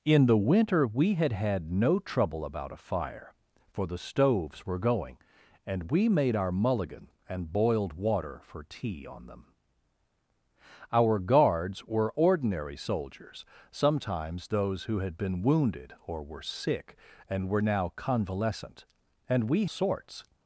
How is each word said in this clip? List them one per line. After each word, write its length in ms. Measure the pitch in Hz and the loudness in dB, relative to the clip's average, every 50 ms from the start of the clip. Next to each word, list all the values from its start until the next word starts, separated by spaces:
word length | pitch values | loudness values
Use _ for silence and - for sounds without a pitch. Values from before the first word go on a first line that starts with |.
| _ | _
In 200 | 151 156 147 135 | 6 6 6 8
the 120 | 120 117 | 8 6
winter 500 | 107 98 113 170 220 226 - 190 165 139 | 6 6 4 4 4 4 4 2 2 2
we 260 | 113 104 123 160 208 208 | 0 2 0 2 2 2
had 180 | 160 170 139 | 0 0 0
had 400 | 113 92 110 104 101 92 80 80 | 0 -2 0 0 -2 -2 -2 -2
no 280 | 90 95 113 135 175 196 | 0 2 2 2 2 0
trouble 440 | - - - 131 110 85 76 80 76 | -2 -4 0 0 0 0 -2 -6 -6
about 280 | 73 78 80 71 71 | -6 -6 -8 -8 -8
a 60 | 71 | -12
fire, 580 | - - - 101 90 78 - - - - - - _ _ _ _ - _ _ | -16 -8 -6 -4 -4 -4 -4 -8 -12 -16 -20 -20 _ _ _ _ -20 _ _
for 140 | _ - 98 | _ -6 -4
the 140 | 82 90 87 | -4 -4 -8
stoves 680 | - - - - 139 139 123 98 80 71 - - - | -10 -6 0 2 4 4 4 2 0 -4 -10 -12 -6
were 140 | 92 92 92 | -6 -6 0
going, 400 | 95 117 120 101 73 65 64 _ _ _ _ - - _ _ _ _ | 0 0 0 0 -2 -8 -12 _ _ _ _ -20 -20 _ _ _ _
and 280 | - 98 92 82 85 | -6 -4 -4 -2 0
we 180 | 139 185 220 233 | 0 2 2 4
made 260 | 202 156 139 127 110 | 2 2 2 2 2
our 160 | 104 95 92 | 0 0 0
mulligan 580 | 90 95 107 127 131 110 90 - 62 55 - - _ _ _ - | 0 0 2 2 2 0 -2 -6 -8 -16 -18 -20 _ _ _ -8
and 240 | 92 92 87 78 82 | -6 -6 -6 -2 0
boiled 400 | 104 110 117 117 110 101 90 76 | 2 2 4 2 2 0 -2 -4
water 480 | 82 98 110 110 92 73 73 65 - - | -2 -2 0 0 0 -2 -6 -12 -14 -16
for 200 | - - 80 73 | -16 -14 -16 -14
tea 420 | _ - - - 113 92 73 67 | _ -12 -8 -6 -6 -6 -8 -10
on 220 | 64 64 60 60 | -14 -14 -14 -16
them. 260 | 60 - - - _ _ _ _ _ _ _ _ _ _ _ _ _ _ _ _ _ _ _ _ _ _ _ - - - - - - | -16 -18 -20 -20 _ _ _ _ _ _ _ _ _ _ _ _ _ _ _ _ _ _ _ _ _ _ _ -20 -20 -20 -20 -10 0
Our 280 | - 117 117 113 110 101 | 2 2 4 4 2 0
guards 680 | 90 92 123 147 151 113 87 82 87 95 98 - - | 2 4 6 6 6 6 4 0 -2 -4 -6 -10 -8
were 260 | - 110 110 110 110 - | -2 0 0 0 0 2
ordinary 600 | 143 160 180 190 165 135 110 95 78 73 71 71 | 2 4 4 4 2 0 -2 -2 -2 -4 -6 -8
soldiers 680 | - - - 104 82 71 67 - - - - - - - _ - - - _ | -8 -4 -4 -2 -2 -4 -6 -10 -18 -20 -20 -20 -20 -20 _ -20 -20 -20 _
sometimes 800 | - - - 143 156 143 - 107 95 82 78 80 85 90 - | -6 0 2 2 2 2 -2 -2 -4 -4 -4 -4 -6 -8 -4
those 380 | - 107 104 98 98 95 92 - | -2 0 0 0 0 -2 -4 -4
who 140 | - 110 98 | -2 -2 -2
had 200 | 95 95 82 - | -2 -4 -4 -4
been 240 | 104 95 92 90 95 | -4 -2 -2 0 2
wounded 500 | 127 151 165 147 113 82 - 65 - - - - | 2 4 4 2 0 0 -4 -12 -16 -20 -16 -10
or 160 | - 82 80 73 | -8 -8 -8 -8
were 180 | 73 78 - | -10 -12 -10
sick 540 | - - - - - 160 135 76 - - - _ - - - - - _ | -10 -10 -10 -6 -2 -2 -2 -2 -4 -14 -20 _ -20 -20 -20 -20 -8 _
and 180 | 190 190 95 | -4 -2 0
were 140 | 92 101 104 | 0 2 2
now 280 | 107 107 104 98 90 87 | 2 2 2 2 0 -2
convalescent 960 | _ - - - 127 117 101 87 92 95 110 113 - - - - - - - _ _ _ _ _ _ _ _ - | _ -6 -2 0 0 0 0 -2 -2 -2 -2 -2 -2 -4 -10 -14 -16 -20 -20 _ _ _ _ _ _ _ _ 0
and 200 | 127 127 113 110 | 0 0 2 2
we 160 | 151 208 214 | 0 0 0
sorts. 580 | 165 - - 185 202 110 - - - - - - _ _ _ _ | -2 -2 -2 -2 -2 -2 -4 -6 -16 -18 -18 -18 _ _ _ _